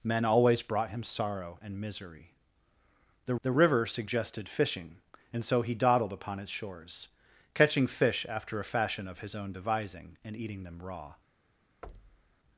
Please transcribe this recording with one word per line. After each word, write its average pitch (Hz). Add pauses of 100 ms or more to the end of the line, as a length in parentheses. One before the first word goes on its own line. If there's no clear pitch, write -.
Men 113
always 120
brought 110
him 113
sorrow 98
and 101
misery. 90 (920)
The 127
the 131
river 131
suggested 110
fishing 87 (400)
and 117
so 123
he 120
dawdled 120
upon 98
its 101
shores, 87 (440)
catching 147
fish -
after 110
a 98
fashion 107
of 90
his 104
own 101
devising 92
and 107
eating 107
them 85
raw. 85 (1400)